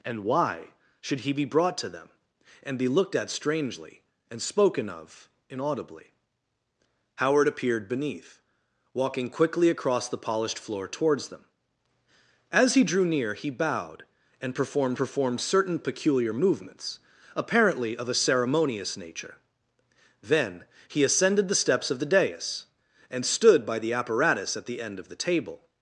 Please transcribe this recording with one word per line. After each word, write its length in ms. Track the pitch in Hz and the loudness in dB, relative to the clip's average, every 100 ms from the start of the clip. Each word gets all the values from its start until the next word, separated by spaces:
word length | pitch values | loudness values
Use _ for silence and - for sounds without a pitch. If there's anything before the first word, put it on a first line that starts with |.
And 180 | - 113 | -8 -6
why 380 | 101 151 139 85 82 _ _ _ | 0 0 0 -4 -12 _ _ _
should 220 | - 139 | -6 -4
he 120 | 135 | -4
be 120 | 139 | -4
brought 320 | 135 143 180 - | 0 0 0 -4
to 100 | 101 | -10
them, 200 | 87 82 _ _ _ _ - | -12 -18 _ _ _ _ -16
and 140 | - 127 | -10 -2
be 100 | 127 | 0
looked 280 | 147 190 | 0 0
at 140 | 131 107 | -2 -4
strangely 720 | - 147 160 131 82 80 - _ _ _ | -4 -4 -2 -4 -8 -16 -20 _ _ _
and 120 | 117 | -10
spoken 480 | - - 202 147 107 | -4 2 4 2 -6
of 400 | 82 80 - - _ _ | -10 -16 -20 -20 _ _
inaudibly? 560 | 131 143 127 82 80 - _ _ _ _ _ _ _ _ _ _ | -8 -4 -4 -8 -16 -20 _ _ _ _ _ _ _ _ _ _
Howard 320 | - 131 143 143 | -4 2 4 2
appeared 420 | - 123 113 98 | 2 -2 -2 -2
beneath, 520 | 123 147 110 - - _ _ _ _ _ | -4 -4 -8 -14 -20 _ _ _ _ _
walking 360 | 123 131 131 120 | -4 -2 -2 -6
quickly 400 | - 160 170 170 | 2 2 6 4
across 380 | 160 135 123 - | 4 0 0 -2
the 80 | 113 | -6
polished 420 | - 110 113 - | -2 -2 -2 -6
floor 280 | - 101 92 | -6 -6 -6
towards 400 | - 160 135 - | -2 0 0 -2
them. 180 | 80 _ _ _ _ _ _ _ _ _ _ _ | -16 _ _ _ _ _ _ _ _ _ _ _
As 240 | 180 247 | 4 6
he 80 | 269 | 6
drew 220 | 190 185 | 4 4
near 280 | 180 156 110 | 2 2 -2
he 140 | 104 147 | -4 -6
bowed 540 | 123 160 117 80 82 - _ _ _ | -2 -2 -2 -6 -14 -20 _ _ _
and 140 | 131 | -6
performed 440 | 123 131 147 131 123 | -2 0 2 0 0
performed 460 | 131 - 131 123 | -2 0 0 -2
certain 380 | - 190 190 160 | 2 2 2 -2
peculiar 540 | - - 156 131 117 | -4 -2 0 2 0
movements, 680 | 110 185 123 92 - - - _ _ - | 2 2 0 -6 -12 -12 -12 _ _ -10
apparently 640 | 165 - 226 214 135 117 117 | -8 0 4 4 2 -4 -4
of 120 | 123 | -4
a 60 | |
ceremonious 840 | 120 - 127 123 151 151 107 92 101 | 0 2 2 2 2 0 -2 -6 -10
nature. 400 | 82 - - - _ _ _ _ _ _ _ _ | -12 -14 -14 -20 _ _ _ _ _ _ _ _
Then 440 | 101 156 113 87 - - - | 0 2 2 -6 -18 -20 -6
he 140 | 147 | 2
ascended 460 | 135 - 190 202 190 | 2 4 4 4 2
the 60 | |
steps 340 | - - 127 - | 0 2 2 0
of 100 | 127 | -4
the 60 | |
dais, 640 | 147 190 131 85 - - - _ _ _ _ | 2 4 2 -2 -10 -10 -14 _ _ _ _
and 140 | 127 | -6
stood 400 | 127 - 226 160 | -4 6 8 8
by 140 | 110 113 | 2 -4
the 140 | 110 | -2
apparatus 640 | 120 120 113 160 117 92 110 | -2 -2 0 2 0 -4 -8
at 100 | 92 | -8
the 140 | 123 | -10
end 180 | 113 95 | -8 -10
of 100 | 90 | -14
the 80 | - | -8
table. 460 | - 175 117 82 _ _ | -2 -2 -2 -14 _ _